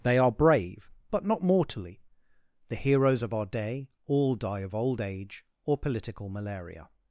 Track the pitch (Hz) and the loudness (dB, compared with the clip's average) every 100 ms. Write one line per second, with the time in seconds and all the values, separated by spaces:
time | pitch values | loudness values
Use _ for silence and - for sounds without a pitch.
0 | 123 127 127 107 156 143 87 101 - - | 2 4 4 4 4 4 2 -12 -20 -20
1 | _ 208 196 220 180 190 151 - 87 95 | _ -4 0 0 4 4 2 -2 -8 -14
2 | - _ _ - _ _ _ 113 135 139 | -20 _ _ -20 _ _ _ -4 2 4
3 | 135 131 113 110 101 117 107 131 135 _ | 4 2 0 -4 -4 -4 -4 -6 -10 _
4 | - 143 135 117 98 101 98 107 127 117 | -2 2 2 0 -2 -4 -6 -2 -2 -2
5 | 101 95 98 - _ _ - 143 147 110 | -4 -6 -12 -16 _ _ -4 -2 0 -4
6 | - - 101 98 104 98 85 - - _ | -6 -10 -10 -8 -8 -8 -10 -14 -18 _
7 | _ | _